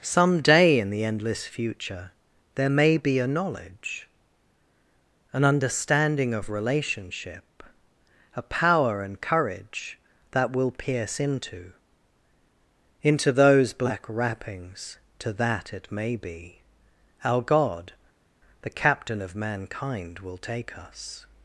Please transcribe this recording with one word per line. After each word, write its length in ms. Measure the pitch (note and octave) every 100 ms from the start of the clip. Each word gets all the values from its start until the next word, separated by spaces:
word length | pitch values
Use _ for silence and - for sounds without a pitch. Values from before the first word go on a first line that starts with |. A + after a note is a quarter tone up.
Some 380 | - - F3+ F3
day 380 | C#3 D#3 F3+ C3+
in 100 | G2
the 140 | G#2
endless 420 | A2 G#2+ A2 G#2
future 680 | - - A#2 A2 - F#2+ F#2 _ _ _ _
there 160 | - C3+
may 260 | C#3 D#3 D#3+
be 220 | C#3+ C3
a 80 | B2
knowledge, 800 | D3+ F#3+ G#2+ F2 G2 - - - _ _ _ _ _ _ _ _ _ _ _ _
an 100 | C3
understanding 880 | C#3 C#3+ C3 - - D3 D3+ D3 B2+
of 140 | A2 G2
relationship, 960 | G#2 A2 D3 C#3+ - F#2 - F#2 F2 _ _ - _ _ _ _ _ _
a 80 | -
power 600 | - - E3+ E3+ B2+ G2+
and 180 | G2 G2+
courage 800 | - E3 B2 F#2 G2+ - - - _ _ _
that 200 | C3 B2
will 200 | B2+ C3
pierce 480 | - - B2+ G#2+ -
into 540 | C#3+ C3+ - F#2 F2+ _ _ _ _ _ _ _ _ _ _ _ _ _
into 300 | D3 D3+ D3
those 420 | C3 C#3 C#3 A#2+
black 320 | - B2 G#2 -
wrappings. 920 | A2+ A#2+ G#2+ - F#2+ F2+ F#2+ - - _ _
To 160 | A#2
that 400 | G2 A#2 G#2+ -
it 180 | F#2+ -
may 240 | G#2 A2+ A#2
be 480 | F#2 E2 E2+ _ _ _ _ _ _ _
our 200 | B2 B2
God, 500 | A#2 D3+ C3 E2+ F2+ - _ _ _ _ _ _
the 100 | -
Captain 500 | - D3+ C#3+ - G#2+
of 140 | F#2
Mankind 840 | G2+ G#2+ G2+ G2 - C#3 A#2 E2+ E2+
will 160 | F#2 F2+
take 420 | - A#2 A#2 -
us. 480 | E2 - - - - _